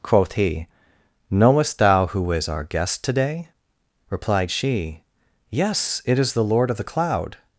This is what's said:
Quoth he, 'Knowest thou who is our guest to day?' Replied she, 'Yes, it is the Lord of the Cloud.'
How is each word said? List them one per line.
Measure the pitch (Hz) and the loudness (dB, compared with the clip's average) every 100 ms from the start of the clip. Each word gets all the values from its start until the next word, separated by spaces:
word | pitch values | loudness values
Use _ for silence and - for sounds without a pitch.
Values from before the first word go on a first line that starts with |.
Quoth | - 107 92 | 4 2 2
he, | - 95 78 82 _ _ _ _ _ _ | 0 -2 -2 -10 _ _ _ _ _ _
'Knowest | 95 117 143 151 - | 4 6 4 0 2
thou | 104 95 92 | 4 4 2
who | 101 87 | -2 -2
is | 82 78 | -2 -2
our | 78 | -6
guest | 76 82 87 - | -4 -4 -4 -4
to | - | -2
day?' | 131 135 165 165 _ _ _ _ _ _ | -2 -2 -4 -12 _ _ _ _ _ _
Replied | 92 - 101 90 | -6 0 0 0
she, | - 135 117 80 78 _ _ _ _ _ | -2 -2 -2 -4 -10 _ _ _ _ _
'Yes, | 113 196 202 - - | -2 -2 -2 -4 -6
it | - 127 | 0 0
is | 131 | 0
the | 117 | 0
Lord | 107 113 127 | 0 2 0
of | 113 | -2
the | |
Cloud.' | - - 170 101 85 - _ | -4 -4 -2 -2 -4 -12 _